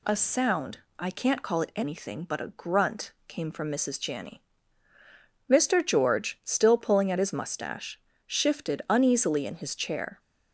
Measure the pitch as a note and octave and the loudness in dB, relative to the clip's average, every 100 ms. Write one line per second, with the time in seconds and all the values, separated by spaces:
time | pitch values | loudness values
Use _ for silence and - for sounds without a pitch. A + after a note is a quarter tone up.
0 | - G#3 - - B3+ F3 C3 - _ - | -2 -2 -2 0 0 0 -4 -12 _ -8
1 | F3+ - B3+ C4+ - E3 D#3+ - D3 - | -8 0 0 0 0 -2 0 -4 -6 -6
2 | - G#2+ F3 D3 - - E3+ F#3+ F3+ - | -8 -8 -6 -6 -6 -10 0 2 2 -2
3 | - _ - - D#3+ D#3 D3+ C#3+ - C3+ | -14 _ -14 -8 -8 -6 -4 -4 -6 -6
4 | - A#2+ E2 - _ _ _ _ _ _ | -8 -8 -10 -16 _ _ _ _ _ _
5 | - - _ _ - C4+ - F4+ E4+ D3+ | -20 -20 _ _ 4 4 6 2 4 2
6 | B2+ G#2+ - - - - G#3+ A#3 - G3+ | 4 2 -2 -10 -6 4 4 4 4 2
7 | G3 F#3 G3 C#3 - - C#2 - - - | 2 0 -2 -2 -6 -8 -8 -8 -12 -16
8 | _ _ _ - D4 D4 - C#3 - A#3 | _ _ _ 0 0 0 -2 -4 2 4
9 | C4 A#3+ F3+ D3+ B2 E3 C#3+ - - C3+ | 6 4 2 0 -2 -8 -10 -8 -6 -4
10 | - - _ _ _ | -6 -12 _ _ _